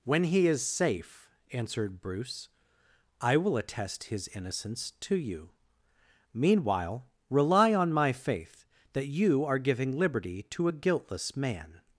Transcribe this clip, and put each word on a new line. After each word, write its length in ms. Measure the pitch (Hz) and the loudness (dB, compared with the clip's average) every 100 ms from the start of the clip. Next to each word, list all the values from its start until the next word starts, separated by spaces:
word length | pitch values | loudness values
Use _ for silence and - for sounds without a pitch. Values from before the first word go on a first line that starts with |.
"When 220 | 120 156 | 0 0
he 220 | 175 190 175 | 2 4 4
is 180 | 143 | 2
safe," 640 | - - 175 90 - - - _ _ | -2 0 0 0 -6 -20 -20 _ _
answered 500 | 123 113 - 104 92 | -6 -4 -4 -4 -6
Bruce, 480 | 95 95 123 - - _ _ _ _ _ _ _ | -8 -6 -8 -12 -16 _ _ _ _ _ _ _
"I 180 | 123 147 | 2 2
will 200 | 196 127 | 2 0
attest 480 | - - 98 - | -2 -6 -6 -8
his 220 | - 107 - | -8 -8 -8
innocence 640 | 104 92 - 101 120 - _ | -10 -8 -8 -8 -10 -12 _
to 140 | - | -4
you; 360 | 196 127 82 80 _ _ _ _ _ _ _ _ | -2 -2 -8 -12 _ _ _ _ _ _ _ _
meanwhile, 760 | 113 156 208 117 95 85 117 - _ _ | 0 4 4 4 0 -2 -8 -12 _ _
rely 440 | 135 147 190 220 | 2 4 6 6
on 200 | 208 170 | 4 2
my 180 | 156 143 | 2 2
faith, 540 | 123 - 98 80 - _ _ _ | 0 -4 -4 -6 -20 _ _ _
that 140 | 135 139 | -6 -4
you 380 | 147 208 135 | 0 4 4
are 140 | 147 135 | 2 0
giving 380 | 131 120 135 135 | 0 0 -2 0
liberty 460 | 185 120 90 92 | 0 0 -4 -10
to 240 | - - 170 | -10 -2 -2
a 60 | |
guiltless 640 | 156 185 165 - 92 - 135 | 0 0 0 -2 -8 -8 -4
man." 460 | 135 90 80 82 _ | -4 -6 -10 -20 _